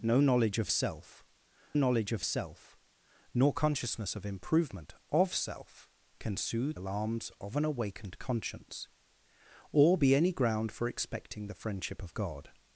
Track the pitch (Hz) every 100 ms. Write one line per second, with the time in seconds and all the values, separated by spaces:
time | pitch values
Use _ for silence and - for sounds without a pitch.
0 | 113 123 143 123 113 110 101 - 113 78
1 | - - - _ _ _ _ 147 135 123
2 | 104 113 - 131 85 80 - - _ _
3 | _ _ - 120 139 - 151 147 123 -
4 | 101 104 101 98 - 160 160 92 76 -
5 | _ 151 185 - - 82 - - - _
6 | _ _ 110 98 - 113 139 117 95 101
7 | 110 117 - - 101 127 156 131 107 -
8 | 98 - - 117 - 117 - - - _
9 | _ _ _ _ - - - 156 156 180
10 | 135 135 175 175 120 110 113 - 120 -
11 | - 107 - 107 104 98 110 98 - 92
12 | 90 - 95 71 - - _